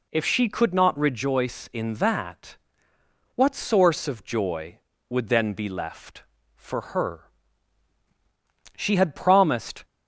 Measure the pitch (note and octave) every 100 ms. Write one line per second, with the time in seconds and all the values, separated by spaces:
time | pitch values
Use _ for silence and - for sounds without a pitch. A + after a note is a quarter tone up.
0 | _ D#3+ - - A#3+ - A3+ F3+ F#3 C#3+
1 | D3 A#2 C#3 C3 B2+ - - A#2 A2+ A2
2 | G#3 F3 F2 F2+ - - _ _ _ _
3 | _ _ _ - C4+ - - G#3 F3+ D#3
4 | - A2+ - A#2 F#2+ E2 D#2+ - _ _
5 | _ B2+ A2 A#2 A2 G2 G#2 F#2 D#2+ -
6 | - - _ _ _ _ - B2 - F#3
7 | A2+ E2 _ _ _ _ _ _ _ _
8 | _ _ _ _ _ _ - - - F#3+
9 | F#3 - - G3 F3+ A#2+ - - - _